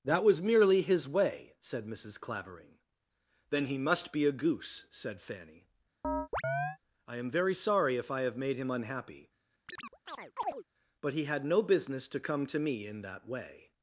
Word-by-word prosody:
"That - - +3
was 410 -3 +7
merely 205 -3 +7
his 180 -5 +2
way," 190 +8 0
said 120 -5 -2
Missus 110 -1 -2
Clavering. - - -10 0.7
"Then 145 -1 +1
he 140 0 -3
must 175 +6 +3
be 150 -1 +1
a 145 - +5
goose," 390 - -1
said 415 0 -4
Fanny. - - -14 1.4
"I 120 - -10
am 125 +1 -5
very 180 +6 +2
sorry 190 - +4
if 120 - -5
I 135 -1 -2
have 125 -2 -2
made 135 0 -2
him 130 -1 -4
unhappy, 120 -3 -7 1.7
but 145 -2 -2
he 155 -1 -1
had 145 -1 -2
no 175 +9 +4
business 135 -10 +2
to 140 - -3
come 145 -2 -2
to 150 +3 -1
me 130 -9 -2
in 105 0 -10
that 95 -1 -13
way." - - -10
145 Hz, 165 wpm, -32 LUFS, 130-185 Hz, 1.7 s, was